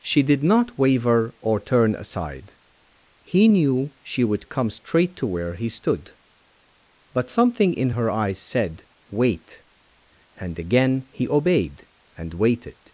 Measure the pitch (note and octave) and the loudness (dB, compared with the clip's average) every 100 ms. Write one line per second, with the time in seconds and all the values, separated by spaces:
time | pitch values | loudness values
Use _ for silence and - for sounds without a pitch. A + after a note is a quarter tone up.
0 | - D3+ C3+ C#3+ D3+ A3+ A#3+ - C3+ C3 | 0 0 2 2 2 2 0 0 2 2
1 | A#2+ A#2 A2+ - A2 G#2+ - B2 A2+ - | 2 2 0 -4 -2 -2 0 2 2 0
2 | - G2 D#2 C2+ G2 _ _ _ _ _ | -4 -6 -6 -10 -16 _ _ _ _ _
3 | _ _ - F#3 A3 G3+ C#3+ C3 C#3+ _ | _ _ -2 2 4 4 2 0 -2 _
4 | - - A2+ G#2 - - A#2 - - E3 | -8 0 0 0 -4 -4 -4 -6 -2 0
5 | F3+ - A#2 F2 E2+ F#2 A2+ - - G2 | 0 -2 -4 -2 -4 -4 -6 -4 -2 -2
6 | - _ _ _ _ _ _ _ _ _ | -4 _ _ _ _ _ _ _ _ _
7 | _ B2+ B2+ - A#3+ A#3 F#3+ - B2+ A#2 | _ -6 -2 2 2 2 0 2 -2 0
8 | A2+ G#2+ G#2 G2 - B2+ F#2+ D#2+ _ _ | 0 0 0 -2 -2 -2 -2 -6 _ _
9 | _ G2+ B2 F2 - - _ _ _ _ | _ 0 0 0 -10 -20 _ _ _ _
10 | _ _ _ - F#2 E2+ E2+ B2 C3 C3 | _ _ _ -10 -8 -8 0 2 2 -2
11 | B2+ - B2+ D3 D#3+ E3 D#2+ C#2+ - _ | -6 -6 -2 0 2 0 -2 -10 -20 _
12 | _ - E2 E2+ A2+ A#2+ - - - | _ -12 -10 0 0 0 -6 -20 -20